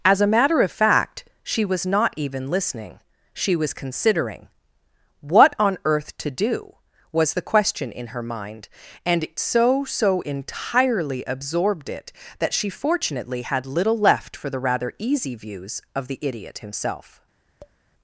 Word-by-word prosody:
As 195 +1 +6
a 205 - +5
matter 255 +8 +5
of 185 - +2
fact, 215 0 +2
she 225 -5 0
was 185 -3 -1
not 205 +5 +2
even 135 -3 -5
listening. 175 - -3 0.3
She 185 - +1
was 155 -3 -1
considering. 135 - -1 0.7
What 290 - +7
on 200 -3 +3
earth 150 -1 0
to 150 - -4
do 390 - -3 0.3
was 160 -1 +2
the 180 - 0
question 195 - +1
in 120 -1 -9
her 120 +1 -7
mind, 110 -2 -9 0.4
and 175 -2 +2
it 160 - -8
so 250 +4 +3
so 200 -8 +1
entirely 150 - -1
absorbed 160 +6 -2
it - - -9 0.3
that - - -1
she 205 - +1
fortunately 140 - -2
had 130 +1 -2
little 180 +12 +1
left 210 -2 +3
for 140 - -6
the 135 -1 -4
rather 125 -1 -1
easy 240 - -1
views 105 -2 -9 0.2
of 135 -2 -4
the 135 -1 -6
Idiot 130 -8 -6
himself. 105 -1 -7
160 Hz, 155 wpm, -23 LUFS, 130-210 Hz, 0.7 s, What